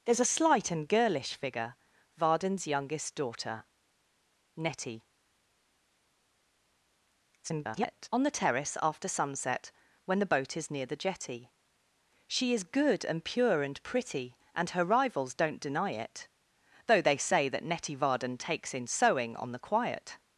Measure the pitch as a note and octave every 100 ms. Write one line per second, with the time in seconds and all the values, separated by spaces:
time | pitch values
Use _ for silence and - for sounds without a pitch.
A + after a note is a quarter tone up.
0 | - A#3 B3 - D#4+ C4 - E3 D3+ G#3+
1 | A#3 D3 - - C3+ B2 A#2 - _ _
2 | _ - D#3+ E3 F#3+ F#3+ - C#3+ C#3 D3+
3 | - - C3 A2+ A#2 A2 - _ _ _
4 | _ _ _ _ _ - D#3+ C#3 C3 A2+
5 | _ _ _ _ _ _ _ _ _ _
6 | _ _ _ _ _ _ _ _ _ _
7 | _ _ _ _ - D#3+ C#3 A2 A3 _
8 | - B3+ C#4+ - D#3+ B2+ D3 - D#3+ D3+
9 | F#3+ - C#3+ C#3 C3 B2 - _ _ _
10 | - F#3+ G3 C#3+ C3+ - - C#3+ B2+ D3
11 | F#3+ F#3 - A#2+ B2 _ _ _ _ _
12 | _ _ _ - B3 A#3+ F3+ C#4 D4 E3
13 | - E3 - A#3+ B3 D#3+ C#3+ C#3 - B3
14 | - C#3+ B2+ _ _ E3 F3 F3+ F3 A#3
15 | C4+ - C3 - D#3 - D3 D3 F#3+ A2
16 | A2+ - - _ _ _ _ - - G#3
17 | D3+ C#3 - F3+ C#3 - D#3+ E3 - C#3
18 | C#3+ B2+ B2+ B2 - D#3 - C3 B2 -
19 | A#3+ D3 A#2 A2 B2 B2 - A#3 A3 -
20 | - - _